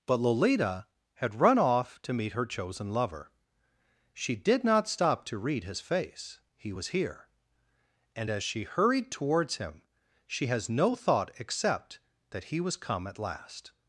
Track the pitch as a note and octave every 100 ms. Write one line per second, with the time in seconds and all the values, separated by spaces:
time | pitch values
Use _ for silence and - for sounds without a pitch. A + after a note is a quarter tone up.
0 | - B2+ A#2+ A#2 G#3+ C4+ G#2 F#2 - _
1 | _ _ A#2+ G#2+ F#3 B3+ D3+ B2 B2 -
2 | - B2 G#2+ A2 A#2+ - F2+ F#2+ G2+ A2
3 | A#2+ D#2 D2 _ _ _ _ _ _ _
4 | _ - - A2 - B3+ A#3 A3 G#3+ -
5 | E3+ B2+ - G#2+ A#2+ C#3 F2+ F#2+ - F3+
6 | A#2 - - - _ _ G#2+ F#2 - F#3
7 | C3+ - - _ _ _ _ _ _ _
8 | _ - A2 G#2 - A2+ G2+ - A3 C4
9 | A#3 - C#3 D#3+ E3 - F2 D2+ _ _
10 | _ _ _ - B2 A#2+ G#2 A#2 G3+ B3+
11 | - B2 F#2+ - - - G#3+ G#2+ - -
12 | _ _ _ G2 - D#3 F3+ - - G2
13 | F#2+ G2+ G2+ D2+ - - - _